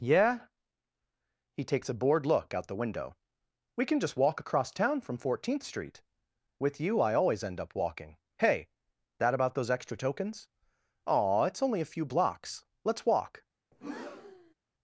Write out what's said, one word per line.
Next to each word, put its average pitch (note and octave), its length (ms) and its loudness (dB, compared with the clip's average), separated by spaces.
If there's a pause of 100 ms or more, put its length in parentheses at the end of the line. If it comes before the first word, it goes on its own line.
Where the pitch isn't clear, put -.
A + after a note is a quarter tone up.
"Yeah?" G3+ 440 4 (1080)
He C#3+ 80 -4
takes C3 240 -2
a C#3 60 -4
bored C3+ 320 2
look C3+ 300 2
out F#2 100 -2
the G2 100 -8
window. F2+ 400 -6 (600)
"We B3 100 0
can D4+ 140 2
just F3+ 180 -2
walk C#3 220 2
across - 320 -2
town C4 300 0
from B2 180 -6
Fourteenth A3+ 420 -2
Street." - 400 -8 (560)
"With C#3+ 220 0
you G3 200 0
I A2 140 2
always C3+ 300 2
end F#2 160 -6
up E2+ 160 -8
walking. E2+ 420 -4 (220)
Hey, C3 300 2 (500)
that A#2+ 160 2
about B2+ 180 0
those A#2+ 160 -2
extra B2+ 260 -2
tokens?" E3 540 -6 (560)
"Aw, G#2+ 380 2
it's F#3 180 -2
only B3 200 0
a D#3 40 -2
few - 180 -6
blocks. C#3 640 -2 (180)
Let's A3+ 220 -2
walk." D#3 380 0 (1400)